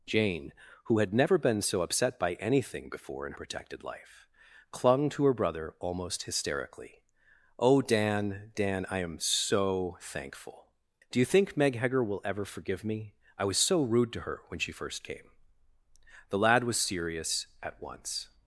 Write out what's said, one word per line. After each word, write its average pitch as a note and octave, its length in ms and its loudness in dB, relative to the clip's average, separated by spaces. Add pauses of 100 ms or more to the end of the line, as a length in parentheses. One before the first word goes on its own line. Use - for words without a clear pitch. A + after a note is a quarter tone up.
Jane, F#2+ 480 0 (320)
who A2 140 4
had G2 140 2
never D3 240 4
been A#2 240 2
so F#2+ 200 0
upset A#2+ 380 0
by F2 140 0
anything F#2+ 560 -2
before C#2 380 -10
in C#2 60 -10
protected - 500 -12
life, - 440 -14 (440)
clung C3 400 4
to C#3+ 140 0
her C#3 80 6
brother D#2+ 460 -2
almost F2+ 440 -6
hysterically. - 800 -6 (560)
"Oh, C3+ 220 6
Dan, G#2 760 0
Dan, F#2+ 340 0
I F#2+ 100 -2
am E2+ 200 -4
so F#2+ 840 0
thankful! - 720 -14 (380)
Do B2 80 2
you B2+ 60 6
think F#3+ 320 4
Meg C#3+ 180 4
Heger B2+ 300 0
will G2+ 180 -4
ever G2 220 -4
forgive F#2+ 400 -6
me? G#2+ 300 -6 (220)
I G2 80 -2
was G2 120 0
so F3 260 2
rude A#2 300 2
to F2 80 -8
her - 280 -8
when E2+ 100 -10
she - 120 -6
first - 340 -10
came." - 260 -14 (1000)
The G2+ 80 -2
lad A#2 260 6
was A#2 140 -2
serious E2 680 -4 (140)
at - 200 -10
once. - 480 -10 (180)